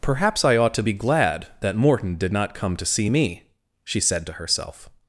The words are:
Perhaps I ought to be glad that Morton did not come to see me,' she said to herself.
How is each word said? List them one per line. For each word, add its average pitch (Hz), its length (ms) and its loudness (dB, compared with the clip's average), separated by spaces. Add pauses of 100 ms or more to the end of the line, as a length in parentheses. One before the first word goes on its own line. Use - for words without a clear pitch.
Perhaps 160 400 0
I 127 140 6
ought 117 160 4
to 113 100 -2
be 107 120 0
glad 104 540 0 (120)
that 98 160 -2
Morton 110 400 2
did 92 180 -2
not 101 220 -2
come 92 240 -4
to - 80 -8
see 107 240 -2
me,' 117 380 0 (400)
she - 160 -2
said 82 260 -2
to 85 60 -12
herself. - 580 -6 (180)